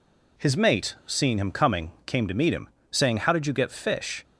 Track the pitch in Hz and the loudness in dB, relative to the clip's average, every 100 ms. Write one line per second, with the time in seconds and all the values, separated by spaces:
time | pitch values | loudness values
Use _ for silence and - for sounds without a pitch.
0 | _ _ _ _ 151 139 220 110 - - | _ _ _ _ 0 4 4 4 -2 -10
1 | - - 139 107 98 - 143 90 82 - | -8 -2 0 2 -2 2 2 2 -4 -12
2 | - 131 107 95 165 82 - _ _ - | -4 -2 0 0 0 0 -6 _ _ 0
3 | 131 110 - 165 147 135 120 - 214 - | 0 2 0 0 0 -2 -2 -4 -4 -4
4 | - - - | -6 -12 -14